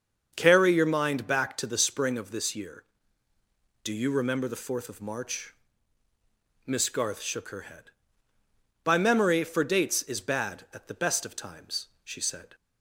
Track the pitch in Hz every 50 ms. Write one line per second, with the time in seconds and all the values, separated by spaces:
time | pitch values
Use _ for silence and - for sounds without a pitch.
0 | _ _ _ _ _ _ _ - - 165 180 185 185 180 175 165 160 160 156 151
1 | 147 147 143 131 113 - 139 135 131 - - - - 113 117 110 - - - -
2 | 139 131 127 117 104 98 113 107 - - - 107 98 85 73 87 _ _ _ _
3 | _ _ _ _ _ _ _ _ _ _ _ _ _ _ _ _ _ 110 107 107
4 | 120 139 139 139 123 127 131 131 127 123 117 - - - 127 120 120 - 104 -
5 | 104 107 107 120 127 - - - - - _ _ _ _ _ _ _ _ _ _
6 | _ _ _ _ _ _ _ _ _ _ _ _ _ - 131 120 - - - 135
7 | 120 107 98 - - - - 113 - - - 98 - - 82 82 _ - _ _
8 | _ _ _ _ _ _ _ _ _ _ _ _ _ _ _ _ _ 165 165 175
9 | 190 226 233 226 208 180 165 165 160 - - 170 151 - 190 196 156 123 - -
10 | - - 123 104 - - 135 131 113 101 90 - - _ - - _ - 107 _
11 | 175 170 - - - 113 - - - 95 82 78 92 104 - - - _ _ _
12 | _ - - - - - - 82 - _ - _ _ _ _ _